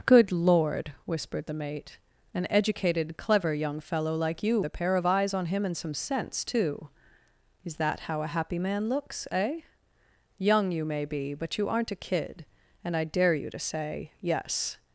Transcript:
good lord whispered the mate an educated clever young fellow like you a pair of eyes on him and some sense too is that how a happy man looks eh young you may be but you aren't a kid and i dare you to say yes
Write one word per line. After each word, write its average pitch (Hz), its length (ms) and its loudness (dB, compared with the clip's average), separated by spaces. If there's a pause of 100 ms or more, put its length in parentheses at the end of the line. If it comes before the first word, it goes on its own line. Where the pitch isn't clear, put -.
good 240 260 10
lord 170 640 4 (120)
whispered 156 400 -4
the - 80 -6
mate 147 440 -8 (360)
an 180 160 -4
educated 175 680 2
clever 175 360 2
young 151 260 -2
fellow 160 360 -2
like 160 260 -2
you 220 220 2
a 151 60 -2
pair 185 260 0
of 180 100 0
eyes 196 280 2
on 185 140 -2
him 196 180 0
and 175 120 -2
some 156 160 -6
sense - 520 -4
too 156 440 -2 (760)
is 165 100 -6
that 156 260 -2
how 156 220 -2
a 151 40 -4
happy 165 320 -2
man 202 300 -2
looks - 420 -4
eh 247 300 0 (760)
young 202 340 2
you 160 140 -2
may 151 200 -2
be 143 300 -4
but 160 220 -6
you 208 100 0
aren't 226 240 0
a 202 40 -4
kid 151 500 -4 (400)
and 175 100 -2
i 160 100 0
dare 175 300 2
you - 160 -4
to - 80 -12
say 151 520 -6 (100)
yes - 560 -4 (180)